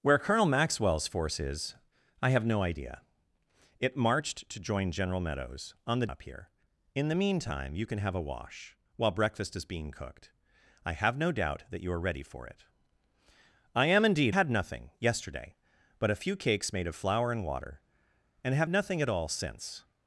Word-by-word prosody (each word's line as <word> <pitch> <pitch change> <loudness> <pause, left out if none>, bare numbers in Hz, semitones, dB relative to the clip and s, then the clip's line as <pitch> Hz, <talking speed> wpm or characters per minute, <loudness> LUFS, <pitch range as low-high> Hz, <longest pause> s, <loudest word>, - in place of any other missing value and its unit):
Where 145 +1 +8
Colonel 210 +6 +4
Maxwell's 115 - +3
force 80 -2 -2
is, 70 +2 -4 0.5
I 130 - +5
have 125 -3 +5
no 110 -3 +2
idea. 80 -8 -5 0.8
It 130 +1 0
marched 135 +4 +1
to - - -8
join 100 -4 -1
General 90 +1 -1
Meadows, 70 -6 -7
on 120 +1 +1
the 120 - +1
up - - -10
here. - - -15 0.4
"In 140 +2 0
the 160 - +1
meantime 155 - 0
you 110 +7 -3
can 110 - -5
have 95 -2 -1
a 90 - -1
wash, 70 -6 -10 0.2
while - - +1
breakfast - - 0
is - - -5
being 80 -4 -8
cooked. - - -15 0.5
I - - -2
have 115 - +2
no 165 +4 +2
doubt 80 - -2
that - - -8
you 90 - -6
are 85 - -3
ready 85 -6 -2
for - - -14
it." - - -19 1.1
"I 130 +3 +6
am 205 +6 +7
indeed, 190 -6 +5
Had 195 -5 +4
nothing, 85 - -2
yesterday, - - -2 0.4
but 110 -1 +3
a 105 - -3
few 195 +2 -1
cakes 105 - +1
made 90 -4 -3
of 85 - -6
flour 115 +7 +1
and 115 -3 -3
water; - - -7 0.6
and 130 +1 +2
have 160 +3 +3
nothing 190 -3 +1
at 145 - +2
all, 80 -2 -1
since." 80 -1 -5
110 Hz, 190 wpm, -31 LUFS, -, 1.1 s, Where